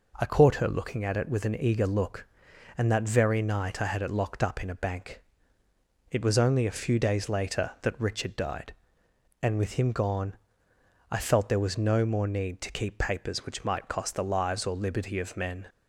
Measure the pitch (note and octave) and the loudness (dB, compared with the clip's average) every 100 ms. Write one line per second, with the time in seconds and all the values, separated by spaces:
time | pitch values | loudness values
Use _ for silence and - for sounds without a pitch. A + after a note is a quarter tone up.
0 | _ - - - D3 - A2+ A2+ - A2+ | _ -4 0 8 8 8 -2 -2 -4 -4
1 | G2+ G2 - A#2 A2 A2 A#2+ A2 G2 G2+ | -2 -2 -2 -2 -2 0 0 2 2 2
2 | F2+ - - _ - - - - A#2 A2 | -2 -6 -18 _ -20 -20 -12 -2 2 2
3 | A2 A#2 A2 A2 G#2+ G#2 F#2+ - G2 G2+ | 4 4 4 2 0 0 -2 -4 -2 -2
4 | G2 G2+ G2 - F#2 - F#2 F2+ F#2+ F2+ | -2 0 -2 0 -2 -2 -8 -4 -4 -6
5 | - - _ _ _ _ _ _ _ _ | -10 -18 _ _ _ _ _ _ _ _
6 | _ B2 A2 A2 A#2+ C3+ A2 - - A#2 | _ 0 2 4 4 4 0 -2 0 2
7 | A2+ G#2 G2+ G2+ G2 - - - - - | 4 0 0 -2 -2 -2 -4 -2 -4 0
8 | A2 - - - E2 - - - _ _ | -2 -2 -6 -4 -4 -4 -12 -18 _ _
9 | _ _ _ _ B2 G#2+ G2+ - B2+ A2+ | _ _ _ _ -2 0 0 0 0 2
10 | G2+ G2 G2 - _ _ _ _ _ _ | 0 0 -4 -8 _ _ _ _ _ _
11 | _ - - A2 G2+ G#2 G2+ F#2+ G#2+ A2+ | _ -6 2 2 4 0 0 0 2 2
12 | A2+ G#2+ G2+ G2+ F#2+ F#2 - - G#2 - | 2 0 0 -2 -4 -8 -10 -6 -6 -4
13 | - F#2+ - F2+ - - G#2 F2+ - - | -4 -2 -4 -8 -8 -6 -4 -4 -4 -6
14 | - - G2 F#2+ F2+ F#2+ - F2+ G2 G2 | -4 -4 -2 0 0 -2 -4 -2 -2 -4
15 | G2 G2 F2+ - F2+ F2+ F#2+ _ | -4 -6 -6 -6 -6 -6 -14 _